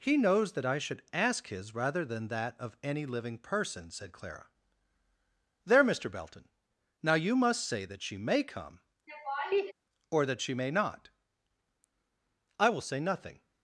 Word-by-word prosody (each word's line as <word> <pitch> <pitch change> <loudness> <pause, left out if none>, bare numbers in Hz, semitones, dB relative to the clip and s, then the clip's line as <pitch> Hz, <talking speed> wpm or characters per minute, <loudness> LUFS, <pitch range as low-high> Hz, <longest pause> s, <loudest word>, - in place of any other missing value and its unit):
"He 285 +3 +4
knows 205 -4 +4
that 145 -4 -3
I 130 +3 +1
should 140 - -6
ask 240 +1 +1
his 105 +2 -10
rather 140 +9 0
than 115 -6 -6
that 115 +1 -4
of 120 -4 -9
any 145 +2 -3
living 120 -2 -6
person," 115 - -4
said - - -11
Clara. - - -14 1.1
"There, 250 +9 +9
Mister 240 - 0
Belton. - - -13 0.6
Now 160 0 +5
you 175 +9 +3
must 240 -2 +3
say 100 -5 -3
that 100 0 -14
she 105 - -6
may 120 - +2
come; 280 - -12 1.3
or 150 -3 +3
that 135 -2 -2
she 135 - -2
may 130 +1 -2
not." 210 +6 -1 1.5
"I - - +8
will - - -2
say - - -4
nothing. - - -4
140 Hz, 160 wpm, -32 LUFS, -, 1.5 s, There